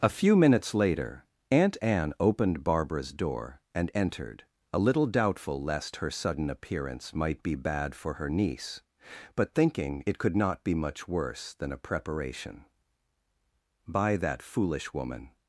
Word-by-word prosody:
A -, -, +8 dB
few 210 Hz, +1 st, +6 dB
minutes 140 Hz, -, +7 dB
later 100 Hz, -6 st, +1 dB, 0.3 s
Aunt 180 Hz, +9 st, +6 dB
Anne 95 Hz, -10 st, +1 dB
opened 100 Hz, -5 st, +3 dB
Barbara's 80 Hz, -4 st, 0 dB
door 70 Hz, -, -5 dB
and 85 Hz, -1 st, -1 dB
entered, 100 Hz, -4 st, -3 dB, 0.3 s
a 85 Hz, -, +1 dB
little 135 Hz, +9 st, +5 dB
doubtful 100 Hz, -, 0 dB
lest 75 Hz, 0 st, -4 dB
her -, -, -3 dB
sudden 75 Hz, 0 st, -2 dB
appearance 70 Hz, -2 st, -7 dB
might 80 Hz, -1 st, -2 dB
be 80 Hz, -4 st, -2 dB
bad 75 Hz, 0 st, -3 dB
for -, -, -5 dB
her 70 Hz, -, -6 dB
niece, 90 Hz, +4 st, -2 dB, 0.5 s
but -, -, 0 dB
thinking 70 Hz, -, +1 dB
it -, -, -1 dB
could -, -, +1 dB
not 100 Hz, -2 st, +1 dB
be 90 Hz, -4 st, +1 dB
much 75 Hz, -3 st, -4 dB
worse -, -, -4 dB
than 70 Hz, -, -6 dB
a 70 Hz, -, -7 dB
preparation 75 Hz, -1 st, -6 dB, 1.2 s
"by 105 Hz, +1 st, +2 dB
that -, -, -2 dB
foolish -, -, -2 dB
woman." 65 Hz, -1 st, -7 dB
80 Hz, 150 wpm, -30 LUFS, 70-105 Hz, 1.2 s, A